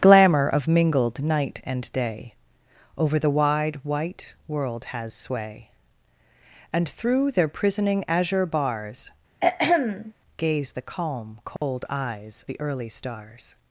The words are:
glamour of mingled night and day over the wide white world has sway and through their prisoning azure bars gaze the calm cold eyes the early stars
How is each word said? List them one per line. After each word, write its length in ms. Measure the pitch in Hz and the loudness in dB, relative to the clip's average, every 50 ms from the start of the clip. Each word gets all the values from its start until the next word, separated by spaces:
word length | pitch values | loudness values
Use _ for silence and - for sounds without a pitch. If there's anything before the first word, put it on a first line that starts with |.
glamour 460 | - 190 196 196 190 180 165 143 139 | 10 10 10 10 10 8 6 4 2
of 200 | - - 147 127 | 2 0 0 0
mingled 540 | 156 165 170 165 165 147 139 120 117 - - | 2 2 4 4 4 4 2 2 0 -2 -2
night 400 | 143 156 156 151 143 - - - - | -2 0 0 0 -2 -4 -6 -10 -8
and 300 | - 131 127 123 - - | -6 -6 -6 -6 -4 -4
day 400 | 131 123 117 107 110 123 117 _ _ _ _ _ _ _ _ _ - - _ - | -4 -4 -4 -6 -10 -14 -16 _ _ _ _ _ _ _ _ _ -20 -20 _ -4
over 220 | - 160 147 151 156 | -2 0 2 2 2
the 100 | 151 147 | 2 2
wide 520 | 139 151 147 147 147 151 151 156 143 143 127 | 4 4 2 2 2 0 -2 -2 -4 -6 -6
white 500 | 147 147 143 156 175 - - - - - _ _ | -4 -2 -2 -2 -4 -6 -10 -14 -14 -14 _ _
world 380 | - 151 147 139 127 117 120 - | -6 -4 -2 -2 -2 -4 -6 -8
has 280 | - - 120 117 113 | -8 -8 -8 -4 -2
sway 600 | 110 - - - 131 117 107 110 107 117 113 _ _ _ _ _ _ _ _ _ _ _ _ _ _ _ _ - - - - _ | -2 -2 -2 -2 -4 -4 -4 -8 -12 -16 -20 _ _ _ _ _ _ _ _ _ _ _ _ _ _ _ _ -20 -20 -20 -12 _
and 160 | - 170 175 | -2 -2 -2
through 440 | 143 - - - 233 254 262 277 285 | -2 -4 -4 0 2 2 4 2 2
their 180 | 262 - 165 151 | 4 2 2 2
prisoning 560 | - - - 202 190 - 202 202 202 196 - | 0 0 0 0 2 2 0 0 0 0 0
azure 380 | - 165 175 180 165 196 190 185 | 0 0 0 0 2 2 0 0
bars 680 | 165 156 156 139 131 117 107 107 104 120 - - - - _ _ _ _ _ - - - - - 285 349 311 262 220 196 185 220 220 - _ _ _ _ | 0 0 0 0 0 -2 -4 -8 -6 -6 -6 -8 -8 -10 _ _ _ _ _ 0 0 2 2 2 4 4 2 2 -2 -4 -6 -10 -14 -18 _ _ _ _
gaze 340 | - 165 160 156 147 143 - | -2 0 0 0 0 -2 -2
the 100 | - 127 | -4 -6
calm 560 | - - - - 170 156 139 120 110 110 110 110 _ | -10 -8 -6 -4 -4 -4 -4 -4 -8 -10 -14 -14 _
cold 420 | - - - 151 139 127 127 - | -12 -8 -4 -4 -4 -4 -4 -6
eyes 580 | - 139 139 135 123 110 104 104 110 - - - - | -6 -4 -4 -4 -4 -6 -8 -8 -10 -10 -8 -8 -8
the 120 | - - | -6 -4
early 280 | 151 147 139 131 120 113 | -4 -4 -4 -4 -4 -6
stars 680 | - - - 131 117 107 107 107 113 117 - - - _ _ _ | -6 -6 -6 -6 -8 -8 -14 -18 -12 -10 -10 -10 -10 _ _ _